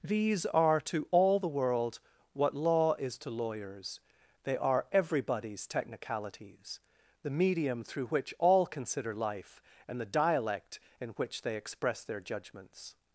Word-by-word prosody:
These 215 -2 +1
are 160 -1 +5
to 160 -2 -3
all 190 +3 +7
the 195 -3 -2
world 125 -6 0 0.3
what 145 +1 +1
law 160 +1 +4
is 125 -3 -6
to - - -9
lawyers; 105 -4 -6 0.4
they 135 -1 -1
are 130 -1 +2
everybody's 130 - 0
technicalities; - - -7 0.4
the 145 - -3
medium 150 -7 +1
through 130 0 -6
which 130 - -2
all 180 +1 +7
consider 130 -5 -5
life, 105 -3 -6 0.3
and 125 0 -6
the 115 - -4
dialect 110 - 0 0.2
in - - -7
which - - -5
they 110 - -3
express 105 - -4
their - - -6
judgments. - - -11
140 Hz, 140 wpm, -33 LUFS, 115-165 Hz, 0.4 s, all